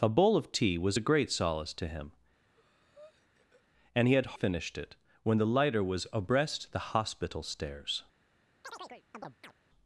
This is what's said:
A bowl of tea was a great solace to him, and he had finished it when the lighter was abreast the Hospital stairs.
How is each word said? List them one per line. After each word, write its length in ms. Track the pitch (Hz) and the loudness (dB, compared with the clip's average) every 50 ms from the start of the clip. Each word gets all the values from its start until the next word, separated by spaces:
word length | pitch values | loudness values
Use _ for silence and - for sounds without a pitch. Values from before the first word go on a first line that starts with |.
| 117 | 2
A 60 | 110 | 4
bowl 260 | 110 147 185 220 220 | 4 6 6 6 4
of 160 | 165 - - | 2 0 0
tea 280 | - - 120 98 87 85 | -2 2 2 2 2 2
was 180 | 87 98 98 | 0 0 0
a 60 | 120 | 2
great 280 | 110 135 156 151 120 - | 2 2 2 2 2 0
solace 440 | - - 98 85 80 78 78 - - | -2 0 0 0 0 -2 -4 -8 -8
to 160 | - 92 80 | -8 -8 -6
him, 240 | 80 78 71 78 - _ _ _ _ _ _ _ _ _ _ _ _ _ _ _ _ 571 605 622 _ _ _ _ _ _ _ _ _ _ _ _ _ _ _ _ _ | -6 -8 -10 -10 -14 _ _ _ _ _ _ _ _ _ _ _ _ _ _ _ _ -20 -20 -20 _ _ _ _ _ _ _ _ _ _ _ _ _ _ _ _ _
and 140 | 123 120 123 | 2 4 6
he 60 | 135 | 4
had 220 | 135 127 113 | 4 2 0
finished 440 | - - - 101 90 82 - - - | -6 -2 0 0 0 -2 -4 -6 -8
it 200 | 76 73 - - _ _ _ _ _ | -10 -10 -10 -16 _ _ _ _ _
when 160 | _ 110 110 110 | _ 2 2 4
the 80 | 110 | 4
lighter 380 | 110 117 135 143 147 120 107 98 | 2 2 2 2 2 2 0 0
was 240 | 92 92 90 - - | 0 -2 -4 -4 -4
abreast 600 | - 113 92 90 120 135 151 151 - - - - | -6 -6 0 2 2 2 2 0 -6 -10 -12 -8
the 220 | - 98 - - - | -8 -8 -8 0 0
Hospital 500 | 113 107 - - _ 87 82 - 82 78 | 0 0 0 -6 _ -8 -6 -6 -8 -8
stairs. 580 | - - - 80 73 71 71 71 - - - - _ _ _ _ _ _ _ _ _ _ _ _ - 466 415 370 254 254 202 _ _ - 220 190 156 117 _ - - - _ _ _ _ _ _ | -10 -8 -8 -8 -8 -8 -10 -8 -8 -8 -8 -10 _ _ _ _ _ _ _ _ _ _ _ _ -18 -16 -16 -16 -16 -18 -20 _ _ -18 -16 -16 -16 -16 _ -20 -20 -20 _ _ _ _ _ _